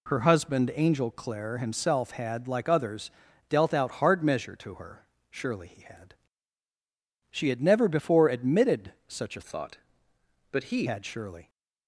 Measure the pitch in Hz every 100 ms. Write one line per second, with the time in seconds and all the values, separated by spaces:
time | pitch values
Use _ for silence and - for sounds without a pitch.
0 | - 139 143 165 - 135 123 131 165 143
1 | 117 - - 104 107 120 113 110 175 143
2 | 117 - 113 117 123 123 139 165 117 107
3 | - _ _ _ _ 147 160 151 127 -
4 | 156 185 151 127 - 98 107 90 87 98
5 | _ _ _ - 135 104 87 - - 92
6 | 90 - _ _ _ _ _ _ _ _
7 | _ _ _ - 147 123 156 220 220 151
8 | - 165 156 123 123 170 262 131 98 _
9 | _ - 113 101 - 78 76 - _ _
10 | _ _ _ _ _ 139 - 247 123 101
11 | - 117 104 82 - _ _ _